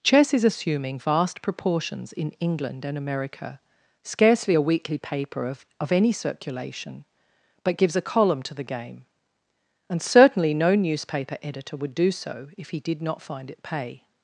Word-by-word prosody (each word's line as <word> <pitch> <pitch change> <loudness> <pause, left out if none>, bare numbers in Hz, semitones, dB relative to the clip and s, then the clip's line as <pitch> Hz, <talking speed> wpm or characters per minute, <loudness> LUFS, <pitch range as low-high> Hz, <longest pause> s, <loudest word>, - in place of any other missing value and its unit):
Chess 280 +2 +7
is 255 -4 +3
assuming 145 -11 0
vast 155 +6 0
proportions 170 - -3
in 155 -2 -5
England 150 -6 -4
and 145 0 -5
America: 135 -1 -7 0.4
scarcely 220 -4 +4
a 155 - +5
weekly 160 0 -1
paper 140 -3 -6
of 130 +1 -8
of 150 +3 -6
any 215 +6 +5
circulation 125 - -8 0.6
but 180 -1 +1
gives 190 -2 +2
a - - +1
column 180 -9 +2
to 150 - -8
the 140 -1 -8
game; 115 - -10 0.9
and 170 -2 -3
certainly 220 - +8
no 165 +5 +3
newspaper 150 -6 -1
editor 145 0 -10
would 145 -2 -7
do 180 +3 +3
so 135 -8 -9
if 185 -4 -14
he 165 - -6
did 165 +1 -5
not 160 -1 -5
find 135 -3 -11
it - - -16
pay. 140 -7 -8
155 Hz, 165 wpm, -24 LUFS, 140-180 Hz, 0.9 s, certainly